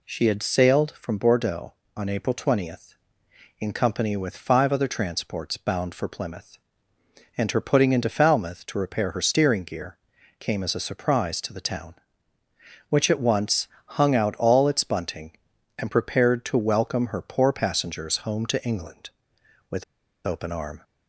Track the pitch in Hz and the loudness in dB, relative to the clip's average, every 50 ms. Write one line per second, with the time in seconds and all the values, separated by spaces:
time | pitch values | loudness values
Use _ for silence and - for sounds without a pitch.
0 | _ - - - 120 110 104 107 - - - - 127 127 131 147 151 147 - - | _ -14 -2 2 2 2 2 0 -2 -2 4 6 6 6 6 4 2 0 -6 -12
1 | - - 107 101 - 117 120 120 117 101 85 85 - - _ _ _ _ _ 107 | -6 -4 -4 2 4 4 4 4 2 -2 -2 -4 -8 -12 _ _ _ _ _ -6
2 | 104 98 101 98 - 131 123 - - 147 123 104 90 82 90 - - - _ _ | -4 -4 -4 -2 -2 -2 -4 -2 0 0 0 0 -2 -6 -10 -14 -20 -20 _ _
3 | _ _ _ _ _ _ _ - - _ _ _ 107 104 101 - 127 117 110 - | _ _ _ _ _ _ _ -20 -20 _ _ _ -8 -6 -2 0 0 0 0 0
4 | 113 107 104 101 92 90 - - - - 127 127 139 135 143 131 139 123 - - | -2 -2 -2 -4 -4 -6 -8 -12 0 2 4 4 4 2 2 0 -2 -2 -2 -4
5 | 104 87 85 - - _ - 85 78 - - - _ - 95 90 90 90 - - | -4 -4 -4 -8 -8 _ -8 -8 -6 -8 -10 -6 _ -2 -2 -2 -4 -6 -6 -6
6 | - 92 - - 98 85 - 71 - _ - _ _ _ _ _ _ _ _ _ | -8 -8 -6 -8 -8 -8 -8 -12 -18 _ -20 _ _ _ _ _ _ _ _ _
7 | _ _ _ - _ _ _ - 113 104 - 113 - - - 135 135 131 131 123 | _ _ _ -20 _ _ _ -2 -2 0 0 -2 0 2 4 4 4 4 2 0
8 | 117 113 - - 147 160 156 117 90 85 90 - - - - 101 95 - - 113 | 0 -2 2 4 4 4 4 2 0 -6 -10 -12 -16 -8 -4 -4 -4 -2 -2 -2
9 | 104 92 - 95 - - - 156 156 143 117 95 85 - 80 80 76 87 - _ | -2 -2 -2 -2 -4 0 2 4 4 4 2 0 -2 -8 -10 -10 -10 -12 -14 _
10 | _ _ _ _ _ _ _ _ - - 107 98 95 90 - - - - 98 - | _ _ _ _ _ _ _ _ -4 -2 -2 -2 -2 -4 -4 -6 -6 -8 -10 -6
11 | - - 143 123 95 82 82 - - - 101 98 _ - 95 80 80 82 80 _ | 0 0 2 2 0 -2 -4 -6 -8 -10 -12 -8 _ -6 -6 -6 -10 -14 -18 _
12 | _ _ _ _ _ _ _ _ _ _ _ _ _ - - - _ _ 147 147 | _ _ _ _ _ _ _ _ _ _ _ _ _ -20 -20 -20 _ _ 0 0
13 | - - 165 143 123 120 107 101 104 107 - - - _ - - _ - - - | 4 2 0 2 4 2 2 2 2 0 -2 -4 -4 _ -14 -20 _ -8 2 2
14 | 147 143 135 117 107 104 104 - 117 117 120 131 139 143 139 - - _ 110 92 | 4 4 4 2 2 0 0 2 4 6 6 6 6 4 2 -2 -2 _ -2 -4
15 | 85 - - 78 78 80 _ _ _ _ _ _ _ _ _ - - 107 - 120 | -4 -6 -10 -12 -14 -14 _ _ _ _ _ _ _ _ _ -8 -8 0 0 0
16 | - - - 135 123 120 123 120 _ - - 123 107 110 107 107 113 - - 123 | 0 2 2 4 4 4 2 0 _ -2 -2 0 2 2 2 2 0 0 -2 -2
17 | 120 107 - 92 - - - - 131 135 135 - 113 95 90 - - 87 80 82 | -2 -2 -4 -8 -8 -6 0 2 2 2 2 0 -2 -2 -2 -4 -6 -6 -8 -10
18 | 80 80 - - - 110 107 107 113 - - - - 123 113 95 85 80 - _ | -6 -6 -8 -6 -4 -4 -4 -2 -2 -2 -4 -4 -2 -2 -4 -4 -6 -12 -16 _
19 | - - _ _ _ _ _ _ _ _ _ _ _ _ - 95 - _ _ _ | -20 -20 _ _ _ _ _ _ _ _ _ _ _ _ -6 -6 -6 _ _ _
20 | _ _ _ _ _ 95 85 - - 85 85 85 76 73 73 76 _ _ _ _ | _ _ _ _ _ -6 -6 -4 -6 -8 -6 -6 -8 -8 -10 -14 _ _ _ _
21 | _ | _